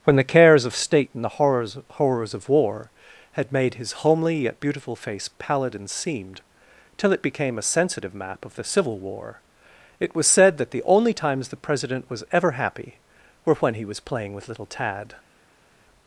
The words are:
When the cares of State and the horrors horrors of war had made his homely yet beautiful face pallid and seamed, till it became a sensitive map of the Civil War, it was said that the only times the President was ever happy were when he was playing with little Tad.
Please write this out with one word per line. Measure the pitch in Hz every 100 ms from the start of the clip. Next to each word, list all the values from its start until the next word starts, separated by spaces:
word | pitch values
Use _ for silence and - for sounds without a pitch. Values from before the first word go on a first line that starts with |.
When | -
the | 139
cares | 131 165 165 151
of | 120
State | - - 156 135
and | 123
the | 117
horrors | - 143 127 113 123 -
horrors | - 139 123 107
of | 104 -
war | 147 110 107 110 _ - - _
had | - 127
made | 135 127
his | 120 117
homely | - 151 160 165 160
yet | 117 -
beautiful | 143 139 131
face | 117 - 98 - _
pallid | - 143 127
and | 104 98
seamed, | - - 131 92 95 _ _ _ _ _ -
till | 202
it | 190
became | 147 - 139 113
a | -
sensitive | 160 180 - 98
map | 101 95 95
of | -
the | -
Civil | - 202 151 104
War, | 95 104 110 - _ _ _ _ _ _
it | 180
was | 165
said | 147 185 190 151
that | -
the | 120 -
only | 202 233
times | - 156 135 123
the | -
President | - 139 127 127 -
was | 120 -
ever | 175 175
happy | 127 107 - - _ _ _ _ _
were | -
when | 147 139
he | 113
was | 104 104
playing | - 127 101
with | 101 110
little | 110
Tad. | 104 - 120 98 107 - _ _ _ _ _ _ _ _